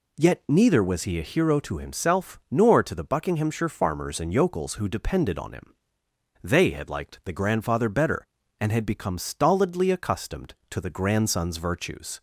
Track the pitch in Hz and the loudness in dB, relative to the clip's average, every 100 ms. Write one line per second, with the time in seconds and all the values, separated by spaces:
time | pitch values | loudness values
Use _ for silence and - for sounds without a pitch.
0 | _ - 160 175 - 151 240 139 92 90 | _ 2 2 2 2 6 6 6 4 0
1 | - 85 80 160 160 147 - 82 69 - | -2 -4 -2 0 2 0 -2 -8 -8 -4
2 | 165 185 - - _ 135 233 156 - 190 | 0 0 -2 -20 _ 4 6 6 4 -6
3 | 156 151 190 165 156 - 170 - 175 143 | -4 -2 0 0 -2 -2 -6 0 -2 -2
4 | 143 - 82 92 185 85 69 - 101 107 | -6 -6 -2 2 0 -2 -8 -6 -4 -4
5 | - 190 123 76 52 62 - _ _ _ | -2 0 0 -2 -8 -14 -18 _ _ _
6 | _ _ _ _ 92 143 160 73 71 71 | _ _ _ _ 0 2 2 0 -8 -8
7 | 73 - - 85 98 110 107 117 117 101 | -8 -12 -10 -2 0 0 0 0 0 0
8 | 151 - _ _ _ _ 107 113 107 104 | 0 -2 _ _ _ _ -2 0 -2 -4
9 | 101 90 - - 147 190 190 175 185 185 | -4 -6 -8 0 2 4 0 0 0 0
10 | - 92 - 69 64 - _ - 90 78 | -2 -6 -6 -12 -14 -20 _ -8 -6 -2
11 | 95 110 110 - 85 80 87 87 - 69 | 0 2 2 0 -4 -4 -4 -4 -8 -12
12 | - - | -14 -14